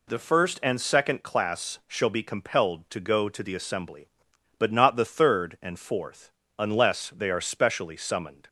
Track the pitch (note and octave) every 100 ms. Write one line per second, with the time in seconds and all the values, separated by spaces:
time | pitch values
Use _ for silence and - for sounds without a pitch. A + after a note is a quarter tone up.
0 | _ A2+ - E3 F3 - C3+ B2 - D3
1 | C#3 C3 - A#2+ F2+ E2+ - - _ -
2 | A#2 A2+ - G#2 - C#3+ G2+ E2 - G#2+
3 | F2+ A2 G#2 - G2 F2+ - G2 E2+ D2+
4 | D2 _ _ _ _ _ A2 A2+ C3 A#2+
5 | A2+ - D#3 G2+ E2+ - F#2 F2 - G#2+
6 | D2+ - - _ _ - G#2+ A2 A2+ F2+
7 | - - G2+ F2 - - A#2+ - F2 D#2
8 | - F#2+ D#2+ C#2 -